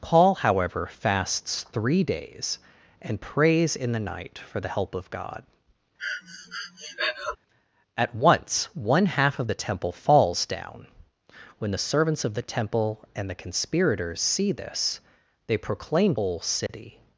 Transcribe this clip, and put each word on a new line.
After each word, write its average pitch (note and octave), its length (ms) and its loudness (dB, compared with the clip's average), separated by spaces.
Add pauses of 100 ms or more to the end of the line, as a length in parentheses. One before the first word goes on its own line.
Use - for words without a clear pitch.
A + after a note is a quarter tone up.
Paul F3 340 6
however F2+ 520 2
fasts - 840 -2
three C3+ 320 2
days - 560 -6 (420)
and A#2+ 200 -6
prays D#3+ 540 4
in A#2+ 160 -2
the A2+ 80 0
night F2 380 -8
for - 220 -8
the F2+ 80 -4
help - 280 -2
of F2+ 140 -8
God. - 340 -10 (2500)
At A#2+ 180 -2
once - 580 2
one D3 340 2
half C#3+ 320 0
of A2+ 100 -2
the G#2 60 0
temple - 380 -2
falls A2+ 540 4
down. - 400 -10 (720)
When G#2 140 -2
the F#2 60 -2
servants D#3+ 460 2
of A2 100 -2
the A#2 80 -4
temple A2 760 -2
and G2 140 -4
the F2+ 40 -6
conspirators F#2+ 880 -2
see G3 300 0
this, - 480 -6 (480)
they A2+ 100 2
proclaimed D3+ 640 0
whole F#2 240 -2
city. - 580 -6 (200)